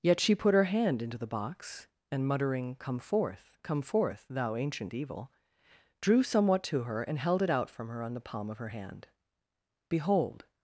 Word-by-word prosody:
Yet 175 Hz, 0 st, +5 dB
she 210 Hz, -, +6 dB
put 205 Hz, 0 st, +4 dB
her 195 Hz, 0 st, +8 dB
hand 200 Hz, -, +2 dB
into 115 Hz, +1 st, -6 dB
the 115 Hz, -, -7 dB
box, 115 Hz, -, -7 dB, 0.2 s
and 135 Hz, -1 st, -1 dB
muttering 135 Hz, -2 st, -1 dB
"Come 130 Hz, -2 st, -5 dB
forth, 205 Hz, -, -3 dB
come 150 Hz, -4 st, -2 dB
forth, 215 Hz, +11 st, 0 dB
thou 125 Hz, -4 st, -2 dB
Ancient 135 Hz, -1 st, -4 dB
Evil," 130 Hz, -1 st, -7 dB, 0.7 s
drew 225 Hz, +7 st, +6 dB
somewhat 200 Hz, -6 st, +4 dB
to 140 Hz, -6 st, -1 dB
her 115 Hz, -1 st, -3 dB
and 150 Hz, +4 st, -4 dB
held 175 Hz, +6 st, +2 dB
it 185 Hz, -, +2 dB
out 125 Hz, -6 st, +1 dB
from 115 Hz, -, -10 dB
her 115 Hz, 0 st, -8 dB
on 115 Hz, +1 st, -6 dB
the 125 Hz, -, -10 dB
palm 105 Hz, -1 st, -7 dB
of 110 Hz, -, -8 dB
her 115 Hz, -1 st, -8 dB
hand. 105 Hz, -4 st, -11 dB, 0.8 s
Behold 170 Hz, +2 st, +1 dB
135 Hz, 190 wpm, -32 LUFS, 120-185 Hz, 0.8 s, her